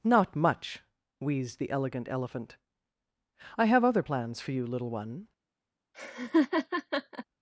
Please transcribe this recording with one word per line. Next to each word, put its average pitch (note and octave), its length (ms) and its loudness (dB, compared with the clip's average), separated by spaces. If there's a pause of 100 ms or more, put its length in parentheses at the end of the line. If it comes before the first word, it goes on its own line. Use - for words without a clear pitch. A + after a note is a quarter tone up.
Not A3+ 320 4
much," - 460 0 (380)
wheezed C3+ 400 -2
the - 100 -4
Elegant C3 400 -2
Elephant. B2+ 480 -6 (1000)
"I A3+ 80 4
have A#3 180 6
other A3+ 200 4
plans A#2+ 400 -4
for - 100 -6
you, B2+ 160 -2
little A#2+ 240 -4
one!" A#2 360 -8 (2250)